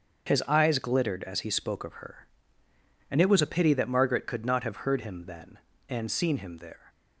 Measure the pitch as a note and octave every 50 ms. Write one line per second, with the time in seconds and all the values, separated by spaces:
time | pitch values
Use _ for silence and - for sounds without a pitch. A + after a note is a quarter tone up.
0 | _ _ _ _ _ - D#3 B2+ - - D3 D#3 D#3 D#3+ D3+ B2 - A#2+ B2 C3
1 | B2 A2 F#2 F#2 - F#2+ F#2+ - - G#2+ - - - A2+ G#2 - - - - -
2 | - - - - - _ _ _ _ _ _ _ _ _ _ _ _ _ _ _
3 | _ _ - C#3+ F3+ G3 G#3 F3+ D#3+ - - E3+ E3+ D#3 C#3+ B2+ A2+ A#2 B2+ B2+
4 | C3 B2 B2 A2 - - B2 A2+ A2 A#2+ B2+ B2 A2 A#2 G#2 - - C3+ C#3 C3
5 | - G#2+ F#2 F2 F2 F2+ F2 E2 - - - - _ _ _ _ _ - B2+ A#2
6 | A2+ A2+ - - F3 E3 D3 A2 F#2+ F2 E2+ E2 E2 E2 - - - - _ _
7 | _ _ _ _